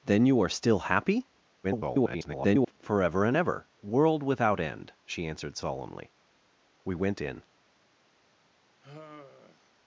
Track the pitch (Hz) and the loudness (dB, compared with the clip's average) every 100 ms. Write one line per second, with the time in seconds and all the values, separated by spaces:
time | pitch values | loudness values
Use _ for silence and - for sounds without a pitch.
0 | - 104 127 127 87 - 120 101 - 92 | 2 4 6 4 2 0 2 2 2 2
1 | - 220 - _ _ _ 190 208 147 127 | 2 0 -4 _ _ _ -4 -2 -2 0
2 | 117 82 78 69 80 123 123 _ - 104 | 0 -2 -8 -2 2 4 2 _ -2 2
3 | 90 90 107 147 156 57 - _ 101 120 | 2 2 2 2 0 -4 -10 _ -2 2
4 | 160 156 139 127 113 95 78 55 - _ | 2 2 -2 0 2 2 -2 -6 -16 _
5 | - - 82 76 76 - 82 67 57 50 | -12 -8 -6 -8 -10 -8 -6 -6 -10 -14
6 | 50 _ _ _ _ _ _ _ - 87 | -18 _ _ _ _ _ _ _ -8 -4
7 | 98 98 73 60 _ _ _ _ _ _ | -4 -4 -8 -10 _ _ _ _ _ _
8 | _ _ _ _ _ _ _ _ 139 151 | _ _ _ _ _ _ _ _ -20 -20
9 | 156 151 139 131 98 _ _ _ | -20 -20 -20 -20 -20 _ _ _